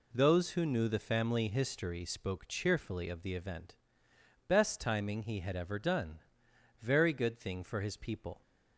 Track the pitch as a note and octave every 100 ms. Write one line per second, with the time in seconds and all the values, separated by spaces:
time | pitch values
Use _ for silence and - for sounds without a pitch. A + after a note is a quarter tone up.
0 | _ A2+ C#3 F3 F3 - E3 A#2+ A2+ G#2+
1 | - A2+ A2+ A#2 A2 A#2 C3 - F2+ F2
2 | F2 - G2 F#2+ - - F3+ F3+ - F2+
3 | F2 E2+ F#2+ F2+ F#2 E2+ E2+ - _ _
4 | _ _ _ _ - F#3+ G#3+ - A#2+ G#2+
5 | G2+ G#2+ G#2 G#2 F2 F2+ F2 G#2 D#3+ F3+
6 | E2 D#2+ _ _ _ _ _ _ G#2+ C#3+
7 | E3 C3 A#2 A#2 - F#2 G2+ G#2+ G2+ -
8 | - G#2+ E2+ F#2+ _ _ _